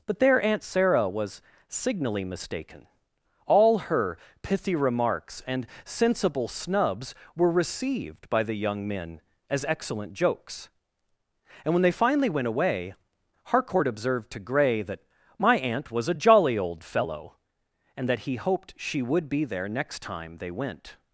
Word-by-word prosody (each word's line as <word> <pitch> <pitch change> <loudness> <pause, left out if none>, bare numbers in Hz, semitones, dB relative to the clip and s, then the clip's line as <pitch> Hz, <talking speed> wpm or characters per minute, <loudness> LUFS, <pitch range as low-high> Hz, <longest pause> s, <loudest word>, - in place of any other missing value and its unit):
But 210 -3 -4
there 260 0 +7
Aunt 215 0 +1
Sarah 185 - +3
was 105 0 -6 0.3
signally 130 - -2
mistaken. 90 -1 -9 0.6
All 220 +2 +7
her - - -1 0.2
pithy 195 -1 -1
remarks 120 - -1
and 130 -2 -4 0.2
sensible 190 - +1
snubs 135 - -2 0.2
were 175 +1 +4
received 235 +9 -2
by 110 -2 +3
the 110 +1 -4
young 105 -1 -3
men 85 -6 -7 0.3
as 140 +1 -1
excellent 110 -10 -4
jokes, 100 - -2 1.0
and 155 - +2
when 175 +1 +4
they 180 - +7
finally 255 - +3
went 145 - -1
away, 95 -4 -1 0.5
Harcourt 240 - +2
observed 125 0 -3
to 115 - -9
Grey 125 0 +2
that 100 - -8 0.4
"My - - +6
Aunt 130 +1 -3
was 115 0 -2
a 175 - +2
jolly 175 - +7
old 85 -4 -4
fellow," - - -4 0.6
and 125 -2 -4
that 125 -3 +1
he 130 +4 -4
hoped 185 +5 -3
she 145 - -3
would 150 +5 0
be 145 +3 0
there 95 -8 -5
next 105 - -5
time 80 0 -10
they 90 +1 -8
went. - - -8
130 Hz, 150 wpm, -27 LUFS, -, 1.0 s, there